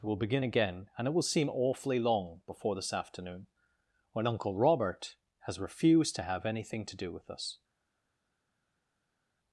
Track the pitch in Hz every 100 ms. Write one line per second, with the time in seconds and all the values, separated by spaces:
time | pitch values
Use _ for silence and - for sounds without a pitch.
0 | 107 104 107 135 131 120 101 90 98 -
1 | 120 170 151 175 143 131 127 127 135 127
2 | 117 110 87 85 - 87 110 95 - 95
3 | - - 90 90 - _ _ _ _ _
4 | _ 113 117 113 104 95 135 160 98 -
5 | - - _ _ - 92 95 - 165 165
6 | 151 - 87 92 110 113 104 113 101 98
7 | 92 82 - 87 - - _ _ _ _
8 | _ _ _ _ _ _ _ _ _ _
9 | _ _ _ _ _